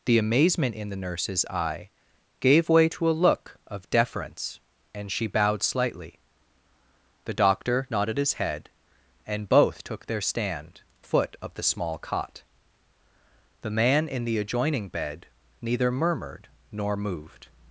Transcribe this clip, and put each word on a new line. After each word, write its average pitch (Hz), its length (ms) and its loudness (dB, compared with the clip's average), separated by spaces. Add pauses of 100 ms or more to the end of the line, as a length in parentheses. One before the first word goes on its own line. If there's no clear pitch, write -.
The 117 120 6
amazement 123 580 2
in 104 140 -6
the 98 60 -6
nurse's 92 500 -4
eye 85 440 -4 (500)
gave 147 300 4
way 160 200 6
to 165 200 0
a - 20 4
look 160 460 2 (100)
of 101 220 -12
deference, 92 680 -2 (360)
and 104 160 -8
she - 160 -2
bowed 104 340 2
slightly. 120 540 -4 (1080)
The 110 80 -6
doctor 110 560 2
nodded 110 280 0
his 143 160 -2
head, 78 360 -4 (560)
and 104 240 -6
both 127 340 4
took - 220 -10
their 107 160 -2
stand 85 600 -6 (180)
foot - 420 0
of 90 120 -10
the 107 80 -8
small 82 360 -2
cot. - 440 -6 (1200)
The 110 80 -6
man 127 380 2
in 123 160 -4
the 113 140 0
adjoining 120 500 -2
bed 80 400 -6 (320)
neither 123 320 0
murmured 139 560 -4 (240)
nor 104 240 -2
moved. 92 520 -6 (240)